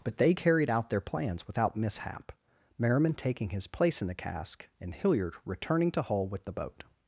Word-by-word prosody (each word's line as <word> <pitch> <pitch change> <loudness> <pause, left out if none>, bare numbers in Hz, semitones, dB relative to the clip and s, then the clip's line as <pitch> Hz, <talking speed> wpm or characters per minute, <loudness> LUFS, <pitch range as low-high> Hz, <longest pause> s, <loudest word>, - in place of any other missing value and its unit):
But 115 -2 -5
they 165 - +7
carried 165 -5 +4
out 115 0 +1
their 100 -3 +1
plans 95 -2 -4
without - - 0
mishap, 110 -1 -4 0.4
Merriman 135 +7 +4
taking 125 -6 -3
his 95 0 -4
place 170 - +2
in 100 - -1
the 90 - -6
cask, - - -3
and 90 0 -10
Hilliard 105 - +1
returning 160 - +1
to 165 - +1
Hull 100 -6 -1
with 95 0 -8
the - - -8
boat. - - -8
115 Hz, 195 wpm, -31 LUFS, 95-160 Hz, 0.4 s, they